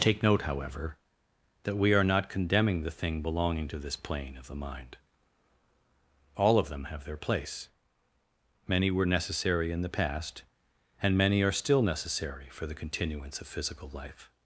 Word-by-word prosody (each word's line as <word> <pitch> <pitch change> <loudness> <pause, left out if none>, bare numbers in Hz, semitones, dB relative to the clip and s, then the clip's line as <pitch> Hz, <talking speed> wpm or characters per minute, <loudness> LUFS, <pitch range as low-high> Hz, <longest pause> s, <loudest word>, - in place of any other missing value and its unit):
Take 110 0 +4
note, 105 -1 +6
however, 70 +2 -5 0.7
that 100 0 -2
we 100 +1 +5
are 100 -1 +7
not 95 0 +3
condemning 95 0 +2
the 80 - -4
thing 80 -1 -4
belonging 80 0 -1
to 75 - -7
this 70 -1 -5
plane 70 -3 -7
of 65 0 -16
the 70 - -12
mind. 70 -3 -10 1.4
All 105 +3 +6
of 95 -9 +2
them 70 -2 -8
have 75 -1 -10
their 75 +1 -8
place - - -3 1.0
many 95 +1 +4
were 95 0 +2
necessary 85 -1 +1
in 85 +1 -2
the 90 - -3
past, 75 -1 -3 0.6
and 100 -1 +4
many 100 +1 +5
are 100 - +4
still 135 +6 +4
necessary 80 -6 -2
for 60 +6 -8
the 80 - -7
continuance 75 -2 -5
of - - -13
physical - - -6
life. 70 -2 -13
80 Hz, 165 wpm, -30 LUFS, 75-95 Hz, 1.4 s, are